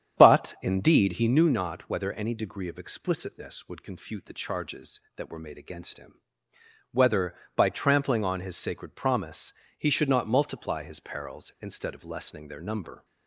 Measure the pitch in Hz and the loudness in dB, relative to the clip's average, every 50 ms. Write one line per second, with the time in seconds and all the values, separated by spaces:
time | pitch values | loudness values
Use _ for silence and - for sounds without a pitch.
0 | _ _ _ - 147 117 117 - - - - _ - - 95 95 98 156 170 127 | _ _ _ 10 10 10 10 6 2 -8 -14 _ -2 0 0 2 4 6 6 6
1 | 98 95 87 - 117 113 127 151 170 165 131 101 90 85 80 - - _ 101 87 | 4 4 2 2 2 4 4 4 4 4 2 2 0 -4 -6 -10 -6 _ -4 -2
2 | 95 98 - 95 101 113 120 110 110 90 - 101 92 87 82 - - - - - | -2 -4 -4 -4 -4 -4 -4 -4 -6 -8 -6 -6 -6 -6 -8 -8 -8 -8 -10 -6
3 | _ 185 165 - - - _ - 73 - - - - - 90 82 _ - 95 85 | _ -4 -2 -2 -4 -10 _ -12 -14 -12 -12 -14 -12 -12 -14 -12 _ -12 -12 -12
4 | - - 107 98 _ - - - - - 101 90 85 - - 67 65 - - - | -10 -10 -10 -12 _ -12 -12 -12 -6 -6 -6 -6 -6 -8 -12 -12 -12 -12 -12 -12
5 | _ _ _ - 82 - - 80 80 78 73 76 73 - 90 85 82 - - - | _ _ _ -12 -10 -10 -10 -10 -10 -10 -12 -14 -12 -12 -12 -10 -10 -12 -12 -12
6 | 69 - - _ _ _ _ _ _ _ _ _ _ - _ _ _ _ - 123 | -16 -20 -20 _ _ _ _ _ _ _ _ _ _ -20 _ _ _ _ 2 4
7 | 127 117 110 98 90 87 - - - _ _ - 104 98 - - - 139 139 143 | 4 4 4 2 0 -2 -4 -12 -20 _ _ 2 2 2 2 0 2 2 2 4
8 | 139 - 123 110 104 92 92 90 90 95 87 - - 104 87 - - 78 _ - | 2 2 0 2 2 0 -2 -2 -4 -4 -4 -4 -4 -6 -6 -6 -10 -14 _ -2
9 | - 131 131 110 85 78 76 - - - _ _ _ _ _ _ - 151 143 - | 0 0 0 0 -2 -6 -10 -10 -12 -12 _ _ _ _ _ _ 0 0 0 2
10 | 151 135 135 127 - 104 113 135 147 - - - - 98 82 78 76 80 78 - | 2 2 2 2 2 2 2 2 2 0 -6 -8 -6 -6 -4 -4 -6 -10 -12 -14
11 | _ - - 73 71 67 67 76 - - _ _ - 101 - - - 85 78 82 | _ -10 -10 -8 -8 -8 -10 -12 -14 -16 _ _ -6 -6 -4 -4 -4 -6 -8 -8
12 | - 82 85 82 - - - 78 76 73 73 71 82 101 110 107 85 69 62 - | -12 -10 -8 -6 -6 -8 -8 -10 -12 -12 -12 -8 -6 -4 -4 -4 -6 -8 -14 -18
13 | _ _ _ _ _ | _ _ _ _ _